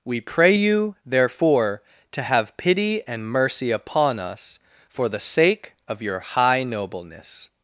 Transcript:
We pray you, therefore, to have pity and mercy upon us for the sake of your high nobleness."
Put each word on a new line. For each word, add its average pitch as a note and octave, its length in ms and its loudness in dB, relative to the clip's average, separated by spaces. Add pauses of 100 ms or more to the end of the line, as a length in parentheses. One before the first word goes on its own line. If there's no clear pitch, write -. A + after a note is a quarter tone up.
We A#2+ 180 -4
pray F3 320 4
you, G#3 440 2 (100)
therefore, B2+ 760 2 (300)
to C3+ 100 -6
have A2+ 340 0
pity G#3 500 0
and A2+ 200 -8
mercy B2+ 440 0
upon B2+ 480 0
us F#2 400 -10 (300)
for B2 200 -2
the G2+ 100 -4
sake - 560 2 (140)
of A2 140 -6
your G2 160 -4
high B2+ 440 2
nobleness." F#2 840 -8 (140)